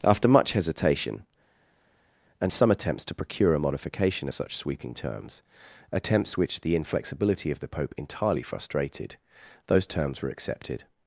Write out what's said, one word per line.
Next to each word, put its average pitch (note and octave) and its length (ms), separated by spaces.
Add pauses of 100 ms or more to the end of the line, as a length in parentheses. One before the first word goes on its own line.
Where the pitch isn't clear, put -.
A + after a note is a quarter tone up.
After G#2 240
much C3 260
hesitation, D#2 720 (1160)
and F#2+ 100
some A#2+ 180
attempts - 360
to - 100
procure E2 400
a D2+ 40
modification C#2+ 720
of C2 80
such - 240
sweeping C#2 380
terms, - 480 (480)
attempts - 480
which - 220
the E2 160
inflexibility F2 720
of C#2+ 80
the - 80
pope - 300
entirely D2 480
frustrated, - 720 (500)
those F#2+ 220
terms C#2+ 340
were C2+ 80
accepted. - 540 (220)